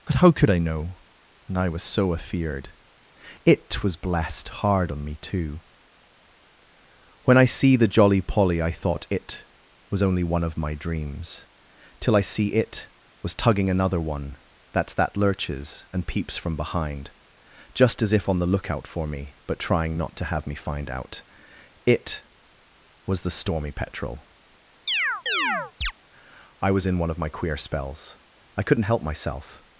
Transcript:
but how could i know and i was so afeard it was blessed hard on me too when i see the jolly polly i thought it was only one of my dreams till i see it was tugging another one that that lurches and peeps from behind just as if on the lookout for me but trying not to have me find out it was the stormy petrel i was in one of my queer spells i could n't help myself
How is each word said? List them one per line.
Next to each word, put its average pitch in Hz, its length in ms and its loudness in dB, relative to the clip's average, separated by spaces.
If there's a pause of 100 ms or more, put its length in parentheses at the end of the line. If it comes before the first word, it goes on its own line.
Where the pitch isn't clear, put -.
but - 100 0
how 180 160 8
could 143 180 4
i 90 100 2
know 82 400 -4 (480)
and 95 100 -4
i 92 120 0
was 82 140 -2
so 95 300 2
afeard 80 560 -4 (760)
it - 380 2
was 92 140 0
blessed 85 520 -4
hard 95 420 0
on 73 120 -6
me 76 140 -8
too 80 440 -4 (1600)
when 127 140 6
i 131 80 8
see 131 300 6
the 117 120 4
jolly 101 340 6
polly 90 400 2
i 82 100 0
thought - 380 -2
it - 360 -6 (440)
was 95 120 0
only 92 220 2
one 85 200 0
of 82 140 -4
my 76 160 -2
dreams 78 720 -6 (540)
till 117 160 2
i 101 60 6
see 104 320 2
it - 340 -2 (340)
was - 140 -2
tugging 98 340 2
another 92 320 2
one 71 360 -6 (340)
that - 260 -2
that - 220 0
lurches 95 760 -2
and 92 140 -4
peeps - 300 -4
from 82 180 -4
behind 76 560 -6 (640)
just - 260 4
as 107 120 4
if 101 160 2
on 92 100 2
the 87 80 2
lookout 90 400 -2
for 80 200 -6
me 71 280 -8 (120)
but - 120 -4
trying 82 380 0
not 82 200 -4
to 85 80 -4
have 78 220 -4
me 73 80 -6
find 73 340 -6
out 64 340 -8 (600)
it - 380 0 (840)
was 95 180 -2
the 90 80 -2
stormy 76 420 -2
petrel - 480 -8 (2500)
i 98 100 2
was 95 140 2
in 92 120 0
one 82 140 0
of 80 60 -4
my 78 120 -4
queer 78 260 -4
spells 69 640 -6 (400)
i 98 60 -2
could - 160 2
n't 101 60 0
help 113 160 0
myself 73 600 -6 (180)